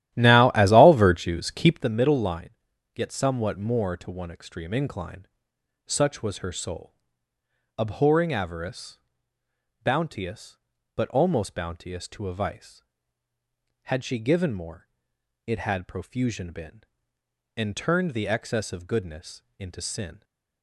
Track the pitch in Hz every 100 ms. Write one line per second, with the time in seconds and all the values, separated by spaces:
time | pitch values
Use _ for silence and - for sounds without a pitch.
0 | _ - 120 120 123 - 98 110 160 135
1 | 98 85 - 85 - - 165 - 117 110
2 | 131 143 101 82 76 _ _ _ _ -
3 | 107 - 135 131 107 87 107 120 98 87
4 | - 92 85 82 - - 82 117 143 -
5 | 82 82 - _ _ _ _ _ - -
6 | 143 - 107 - 92 - - 85 - _
7 | _ _ _ _ _ _ _ - 110 -
8 | 143 156 170 117 87 82 87 - - -
9 | _ _ _ _ _ _ _ _ - 143
10 | 170 - 90 101 - _ _ _ _ -
11 | 113 127 180 143 95 - 85 87 90 90
12 | - - 98 90 95 - - - _ _
13 | _ _ _ _ _ _ _ _ - 131
14 | - 123 110 170 175 98 82 82 _ _
15 | _ _ _ _ - 110 107 95 90 95
16 | - 127 127 107 87 82 80 - _ _
17 | _ _ _ _ _ - 107 101 - 175
18 | 185 117 101 113 - 117 - 90 90 113
19 | 90 78 - - _ _ 95 90 - -
20 | 90 - _ _ _ _